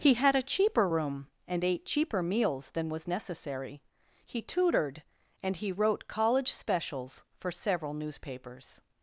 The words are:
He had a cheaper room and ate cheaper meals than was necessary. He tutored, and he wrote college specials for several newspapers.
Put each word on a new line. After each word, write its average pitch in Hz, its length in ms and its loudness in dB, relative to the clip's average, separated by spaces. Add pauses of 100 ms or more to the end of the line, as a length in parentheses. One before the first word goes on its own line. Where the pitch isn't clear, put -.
He 269 140 8
had 269 200 4
a 269 60 4
cheaper 254 480 4
room 147 400 0 (220)
and 175 160 0
ate 180 200 0
cheaper - 380 0
meals 175 480 0
than 160 180 -2
was 156 200 -4
necessary. 143 760 -4 (420)
He 233 160 -4
tutored, 175 640 0 (400)
and 190 140 -2
he 202 160 -4
wrote 208 340 0
college 240 460 0
specials - 720 -4 (120)
for - 140 -4
several 160 420 -2
newspapers. 131 880 -10 (220)